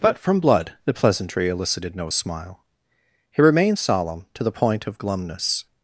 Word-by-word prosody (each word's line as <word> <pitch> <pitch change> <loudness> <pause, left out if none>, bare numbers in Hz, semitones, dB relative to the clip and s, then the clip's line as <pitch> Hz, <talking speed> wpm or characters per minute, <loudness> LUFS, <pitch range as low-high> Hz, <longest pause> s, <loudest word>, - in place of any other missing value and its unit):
But 220 +1 +3
from 190 +1 0
Blood 155 -6 +2
the - - -1
pleasantry 90 0 0
elicited 90 -1 0
no 85 -3 -8
smile. 85 +3 -1 0.7
He 145 - +1
remained 175 +7 +5
solemn 85 - -2
to - - -6
the 115 -2 -2
point 110 -2 -1
of 105 0 -9
glumness. 95 -5 -2
95 Hz, 165 wpm, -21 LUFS, 90-140 Hz, 0.7 s, remained